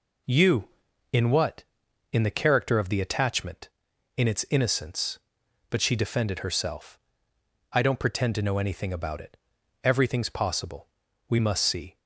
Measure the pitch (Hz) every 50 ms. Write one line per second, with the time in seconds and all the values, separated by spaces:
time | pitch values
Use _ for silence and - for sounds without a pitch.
0 | _ _ _ _ _ - 123 147 185 190 151 107 98 _ _ _ _ _ _ _
1 | _ _ - 120 120 120 123 156 156 - - - - _ _ _ _ _ _ _
2 | _ _ - 117 110 104 - - - 156 143 123 - - 123 110 101 90 104 98
3 | 95 - - - 135 120 - - - 87 82 _ - - _ _ _ _ _ _
4 | _ _ _ - 123 117 104 - - _ 147 135 127 104 - - - 78 - -
5 | - - - - _ _ _ _ _ _ _ _ _ _ - 113 - - 127 104
6 | 107 - - 123 117 104 95 82 - 92 - - - 87 78 76 - - - _
7 | _ _ _ _ _ _ _ _ _ _ _ _ _ _ - 123 123 135 131 -
8 | - 123 - - 131 117 104 110 101 101 98 98 98 101 90 - - 95 90 85
9 | 82 78 76 76 78 - _ _ _ _ _ _ _ _ _ _ - 127 127 131
10 | 135 120 - 123 113 - _ - 110 92 - - - 90 - 73 - _ _ _
11 | _ _ _ _ _ _ 117 120 110 107 98 - - - - 87 80 90 _ _
12 | _